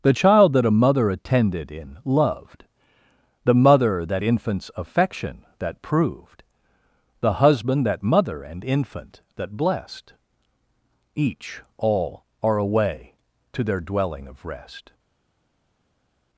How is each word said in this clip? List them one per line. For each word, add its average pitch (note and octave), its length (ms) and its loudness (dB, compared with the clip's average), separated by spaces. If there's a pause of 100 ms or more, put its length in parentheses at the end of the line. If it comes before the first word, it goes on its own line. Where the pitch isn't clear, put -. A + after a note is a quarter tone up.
The C#3 100 4
child G3 420 6
that B2+ 120 4
a A2 60 4
mother A#2+ 400 4
attended F#2 640 -2
in D2+ 320 -14
loved, C3 600 -2 (800)
The B2 80 4
mother B2 520 4
that F#2+ 180 -4
infant's G#2+ 520 -2
affection - 720 -4 (140)
that - 240 -8
proved, D3+ 600 -4 (800)
The A2 120 0
husband C3 520 2
that G2 160 -2
mother A2 420 0
and F2 220 -12
infant C3 560 -6 (140)
that G2 200 -10
blessed, - 580 -6 (1000)
Each, - 460 -6 (160)
all, G2+ 480 -2 (160)
are A2 160 0
away G2+ 560 -2 (400)
to B2+ 100 -4
their G2+ 180 -4
dwelling E2 460 -6
of C2 180 -20
rest. - 480 -16 (1400)